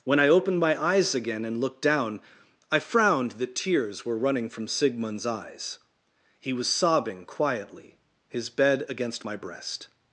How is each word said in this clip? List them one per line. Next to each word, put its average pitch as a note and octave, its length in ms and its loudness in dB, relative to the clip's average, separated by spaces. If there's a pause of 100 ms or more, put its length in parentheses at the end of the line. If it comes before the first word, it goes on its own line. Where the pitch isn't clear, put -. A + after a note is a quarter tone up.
When C#3 160 4
I C#3+ 80 6
opened F3+ 320 4
my D#3 220 2
eyes F3+ 320 2
again A2+ 320 -2
and A2+ 160 -4
looked C3 200 -4
down, B2+ 380 2 (520)
I D#3 80 2
frowned D3+ 520 2
that B2 240 -6
tears A#2+ 500 -2
were A#2 120 -2
running B2 320 0
from A2 180 -8
Sigmund's A2+ 580 -2
eyes. - 520 -8 (640)
He C3+ 140 -6
was B2 140 -2
sobbing A2 580 0
quietly, A2+ 720 -4 (300)
his A#2 220 -6
bed C3+ 400 2
against A#2+ 360 -6
my G#2 120 -8
breast. - 540 -12 (240)